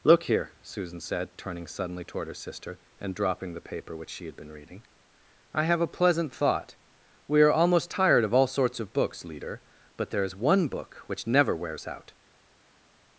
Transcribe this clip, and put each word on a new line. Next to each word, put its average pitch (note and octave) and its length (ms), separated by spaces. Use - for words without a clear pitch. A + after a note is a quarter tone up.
Look E3 200
here," F#2+ 280
Susan F2 380
said, F2+ 380
turning F2 300
suddenly F2+ 360
toward E2+ 240
her D#2+ 60
sister, - 460
and G2 140
dropping F#2 400
the E2+ 80
paper E2 340
which D#2+ 140
she - 160
had D#2 100
been D2+ 160
reading." D#2 320
I D#3 120
have E3+ 160
a E3+ 60
pleasant E3 460
thought. G#2 420
We D3+ 140
are D3+ 100
almost E3+ 400
tired D#3 320
of G#2 100
all C3 140
sorts B2+ 340
of G#2+ 140
books; - 320
leader E2 360
but G#2+ 140
there G2+ 120
is F#2+ 120
one C#3+ 340
Book D#2+ 380
which - 200
never A#2+ 260
wears D#2+ 320
out. - 280